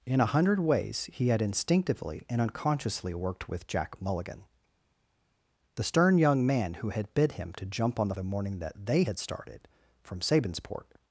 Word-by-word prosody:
In 130 +1 +1
a 125 - +6
hundred 175 - +3
ways 155 -5 0
he 125 -2 0
had 115 -2 +3
instinctively 170 - 0
and 120 -1 -1
unconsciously 115 -5 -2
worked 95 +1 -6
with - - -8
Jack - - -4
Mulligan, 95 -2 -5 1.3
the - - -3
stern 180 +2 +6
young 145 -5 +5
man 120 -10 +1
who 110 +4 -5
had 105 0 -5
bid 150 0 +4
him 90 -1 -9
to 95 - -10
jump 115 +4 -1
on 105 - +2
the 95 - -4
the 95 0 -6
morning 100 0 -4
that 85 +5 -10
they 175 +4 +4
had 185 - 0
started - - -9 0.3
from 95 -2 -11
Sabinsport. 90 - 0
115 Hz, 180 wpm, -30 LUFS, 95-150 Hz, 1.3 s, a